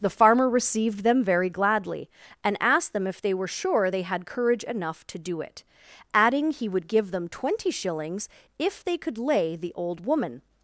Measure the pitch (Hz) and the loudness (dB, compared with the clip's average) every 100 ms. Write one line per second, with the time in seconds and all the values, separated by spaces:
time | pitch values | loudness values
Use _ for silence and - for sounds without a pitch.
0 | 196 - 220 240 262 240 - 220 226 202 | -2 6 6 8 4 2 0 0 -2 2
1 | 208 254 196 175 185 175 196 220 175 156 | 2 4 4 2 2 0 0 0 -2 -8
2 | 135 _ - - 208 202 202 302 - 208 | -10 _ -20 -4 -2 0 2 2 0 -4
3 | 190 - 202 185 185 - 370 294 185 185 | -4 -2 -2 0 -2 -4 0 2 2 0
4 | 180 180 180 - 240 240 - 233 165 160 | -2 -6 -6 -2 2 2 -2 -4 -4 -8
5 | - 185 165 165 156 - _ _ - - | -12 -10 -6 -6 -6 -12 _ _ -20 -20
6 | - 208 226 277 311 - 220 185 165 220 | 0 4 4 4 -2 -2 -2 -4 0 0
7 | 202 180 170 - 269 440 381 - 190 160 | 0 -6 -6 -6 -4 -2 -2 -4 -4 -4
8 | 156 190 - - _ - 339 - - 349 | -6 -8 -10 -16 _ -4 -4 -4 -6 -4
9 | 330 220 254 254 160 165 170 - 175 170 | -4 -4 0 0 0 -4 -8 -6 -6 -4
10 | 190 311 170 123 _ _ | -2 -2 -2 -8 _ _